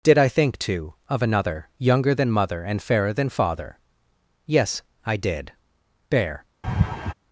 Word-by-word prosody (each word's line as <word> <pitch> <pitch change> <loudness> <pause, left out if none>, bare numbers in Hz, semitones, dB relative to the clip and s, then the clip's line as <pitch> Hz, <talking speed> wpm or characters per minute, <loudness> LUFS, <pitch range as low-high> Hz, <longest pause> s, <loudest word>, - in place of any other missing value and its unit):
Did 155 -1 +8
I 140 -2 +7
think, 145 -2 +2
too, 85 -5 -4
of 135 -2 -1
another, 100 -9 0
younger 130 +2 +4
than 135 -4 +2
mother 95 -5 0
and 105 +1 -3
fairer 105 -4 +1
than 140 +4 0
father? - - -2 0.7
Yes, - - +2 0.2
I 110 - 0
did. 100 - -4 0.6
"Bear - - 0
110 Hz, 140 wpm, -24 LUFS, 100-135 Hz, 0.7 s, Did